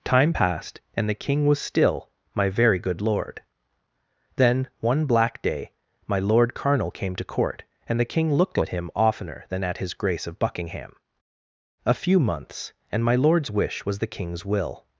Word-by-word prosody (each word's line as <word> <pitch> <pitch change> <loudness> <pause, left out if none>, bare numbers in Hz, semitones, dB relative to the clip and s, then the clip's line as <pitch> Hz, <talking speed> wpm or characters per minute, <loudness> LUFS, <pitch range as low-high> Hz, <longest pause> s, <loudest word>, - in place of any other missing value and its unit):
Time 135 +6 +4
passed, 90 - -1
and 110 -2 0
the 105 - +1
King 145 +7 0
was 145 0 +4
still - - +1 0.2
my 100 -1 +2
very 105 -1 +4
good 90 +1 -3
lord. 105 -1 -2 0.9
Then, 130 +1 +4
one 130 +7 +1
black 115 -3 +2
day, - - -3 0.4
my 100 -2 0
Lord 115 +5 +3
Carnal 140 -6 +1
came 95 -2 -5
to - - -4
court, - - -2 0.2
and 115 0 0
the 120 - +3
King 160 +3 0
looked 180 +5 +2
at - - +1
him 85 -1 -4
oftener 110 -8 0
than 95 +1 -3
at 90 0 -2
his 90 -2 -4
Grace - - -2
of - - -10
Buckingham. 85 -2 -4 0.9
A 120 - +5
few 185 +7 +3
months, 85 - -3 0.2
and 115 +2 0
my 120 +1 +4
lord's 150 -1 +3
wish 105 -1 -2
was 100 0 -2
the 110 - -1
King's 90 -4 -7
will. 100 -2 -3
110 Hz, 180 wpm, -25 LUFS, 95-130 Hz, 0.9 s, A